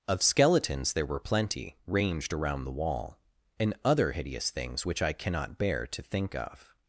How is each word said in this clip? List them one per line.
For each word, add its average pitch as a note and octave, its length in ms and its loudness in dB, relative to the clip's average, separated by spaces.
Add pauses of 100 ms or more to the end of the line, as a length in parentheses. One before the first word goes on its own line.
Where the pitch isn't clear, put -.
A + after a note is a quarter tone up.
Of F#2+ 160 0
skeletons C#3 680 4
there D#2 120 2
were C#2+ 140 -4
plenty - 580 -2 (120)
ranged F#2 460 0
around D2 320 -2
the C2 60 -6
wall, C#2+ 480 -4 (400)
and G#2+ 240 2
other C3 300 4
hideous C2 380 -4
things B1 360 -6
which F2 160 0
I D#2 120 0
cannot D2+ 440 -4
bear D2+ 300 0
to - 160 -10
think G2 320 -4
of. - 400 -10 (140)